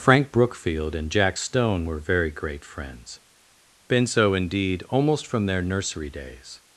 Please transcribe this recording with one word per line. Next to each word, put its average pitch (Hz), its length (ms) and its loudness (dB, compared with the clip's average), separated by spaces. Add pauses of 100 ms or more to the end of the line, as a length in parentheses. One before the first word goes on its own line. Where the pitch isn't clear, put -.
Frank 131 300 4
Brookfield 80 640 0
and 78 160 -4
Jack 95 260 2
Stone 107 500 0
were 82 140 -4
very 85 320 0
great 73 340 -8
friends; 62 540 -14 (680)
been 123 180 4
so, 107 260 4
indeed, 92 580 0
almost 143 360 0
from 107 200 -2
their 95 140 0
nursery 90 480 -4
days. 65 520 -14 (160)